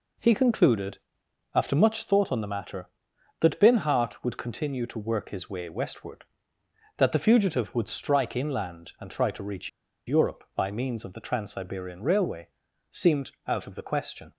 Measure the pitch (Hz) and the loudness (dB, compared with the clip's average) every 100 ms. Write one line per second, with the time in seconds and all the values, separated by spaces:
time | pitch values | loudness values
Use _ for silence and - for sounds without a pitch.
0 | _ _ 233 214 254 - 156 104 98 - | _ _ 2 4 2 6 4 4 -2 -8
1 | _ _ _ _ _ 127 - 143 220 - | _ _ _ _ _ -2 2 4 4 2
2 | - 202 196 120 104 101 - 95 - _ | 0 2 2 -2 -2 -6 -6 -10 -10 _
3 | _ _ _ _ 160 - 220 240 151 131 | _ _ _ _ 2 6 6 6 2 2
4 | 120 - 127 - 120 - 151 131 117 113 | 0 -2 -6 -4 -8 -6 -4 -2 -4 -4
5 | 104 110 - 95 - 95 87 90 143 - | -2 -2 -2 -10 -6 -6 -6 -4 -6 -6
6 | - 69 - _ _ _ _ _ _ - | -12 -14 -20 _ _ _ _ _ _ 0
7 | 131 147 - 240 196 135 107 120 - - | 2 4 4 4 4 0 0 -2 -2 -4
8 | - 143 120 120 151 123 92 85 85 - | 0 0 2 -2 -2 -2 -4 -8 -16 -14
9 | 98 - 120 - 101 95 - _ _ _ | -12 -2 -2 -2 -6 -6 -8 _ _ _
10 | - 151 107 - - - 98 104 131 117 | 0 2 2 -2 -8 -4 -2 -2 -4 -4
11 | 95 110 - 120 101 - 92 95 90 90 | -8 -12 -4 -4 -2 -8 -6 -6 -8 -6
12 | 117 202 156 85 85 _ _ _ _ - | 0 0 0 -4 -12 _ _ _ _ 2
13 | 175 147 131 _ - 113 101 98 - 147 | 2 2 -4 _ -4 -4 -4 -12 -4 -4
14 | - - 76 | -4 -12 -16